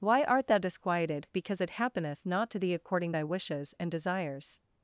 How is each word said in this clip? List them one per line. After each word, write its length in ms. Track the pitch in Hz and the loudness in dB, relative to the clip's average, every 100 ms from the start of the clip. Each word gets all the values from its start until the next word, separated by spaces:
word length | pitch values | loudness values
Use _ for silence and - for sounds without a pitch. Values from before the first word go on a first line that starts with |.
Why 220 | 202 254 | 4 4
art 240 | - 262 262 | 4 2 4
thou 100 | 208 | 2
disquieted 680 | 180 - 185 175 165 147 - | 2 -2 0 0 0 -2 -2
because 280 | 190 - 196 | -6 -4 -2
it 100 | 180 | -2
happeneth 540 | - 247 - 156 - | 0 -2 0 -4 -4
not 280 | 185 185 226 | -2 0 0
to 80 | 196 | 0
thee 120 | 180 | 0
according 420 | 170 - 180 170 | 0 0 0 2
thy 120 | 165 | 0
wishes 480 | 151 185 - 147 143 - | 0 -2 -2 -4 -6 -4
and 100 | 175 | -4
desires? 720 | 165 180 185 156 139 - - _ _ | -2 -2 -2 -4 -6 -10 -14 _ _